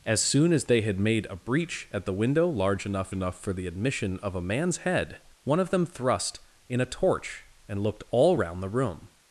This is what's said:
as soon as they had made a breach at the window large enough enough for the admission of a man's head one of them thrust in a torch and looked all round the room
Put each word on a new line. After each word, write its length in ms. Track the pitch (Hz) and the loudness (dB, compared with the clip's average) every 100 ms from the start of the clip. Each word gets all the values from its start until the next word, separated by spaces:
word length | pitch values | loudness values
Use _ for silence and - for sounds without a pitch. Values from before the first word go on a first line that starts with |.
as 160 | - 110 | 0 0
soon 300 | - 139 170 | 4 4 6
as 140 | 156 | 4
they 160 | - 120 | 4 4
had 180 | 107 95 | 4 2
made 260 | 107 113 95 | 2 2 -2
a 80 | |
breach 520 | 92 - 139 170 - - | -10 -2 -2 -2 -8 -6
at 140 | 104 | -6
the 80 | 92 | -4
window 340 | 95 117 151 175 | 0 2 4 2
large 380 | 123 95 98 | 2 0 0
enough 280 | 101 98 92 | -2 -4 -4
enough 300 | 95 90 - | -4 -4 -4
for 120 | - | -6
the 140 | 92 90 | -4 -6
admission 520 | 87 123 - 101 92 | -2 -2 -2 -4 -4
of 160 | 104 | -4
a 80 | 90 | -4
man's 360 | 87 117 175 - | -2 -2 -2 -2
head 440 | 180 160 80 - - - | -2 0 -2 -8 -20 -10
one 140 | - 160 | -2 0
of 120 | 180 | 2
them 160 | 185 170 | 0 0
thrust 540 | - 123 107 - - - _ - | 0 0 0 -2 -8 -20 _ -4
in 120 | 123 | -2
a 60 | 127 | -2
torch 580 | - 190 107 - - - - - | 0 2 2 -4 -14 -18 -20 -8
and 160 | 101 | -2
looked 220 | 104 - - | -2 -4 -2
all 260 | 117 160 | 4 4
round 280 | 160 87 90 | 4 0 -4
the 60 | 95 | -4
room 400 | 117 123 76 - _ _ | -2 -2 -6 -16 _ _